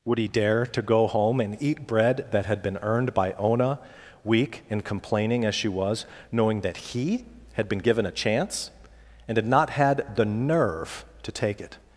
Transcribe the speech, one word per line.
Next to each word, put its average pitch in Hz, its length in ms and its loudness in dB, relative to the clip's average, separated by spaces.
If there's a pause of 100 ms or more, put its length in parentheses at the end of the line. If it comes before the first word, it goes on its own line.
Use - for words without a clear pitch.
Would 117 120 2
he 113 100 0
dare 110 380 2
to 123 160 -4
go 110 260 4
home 110 360 2
and 104 200 -4
eat 147 240 -2
bread 117 460 2
that 101 140 0
had 101 180 -2
been 98 180 -4
earned 117 320 0
by 95 200 2
Ona, 123 460 0 (440)
weak 113 460 0
and 104 140 -4
complaining 110 640 -2
as 104 100 0
she - 120 -4
was, 95 380 -2 (260)
knowing 110 300 2
that 92 160 -4
he 175 480 -4 (280)
had 107 140 -2
been 98 120 -2
given 113 260 2
a 87 60 -4
chance, - 600 -2 (560)
and 113 100 0
had 110 100 2
not 139 240 4
had 139 440 0
the 113 100 4
nerve 110 800 -2 (180)
to - 80 -8
take 104 300 -4
it? - 180 -14 (200)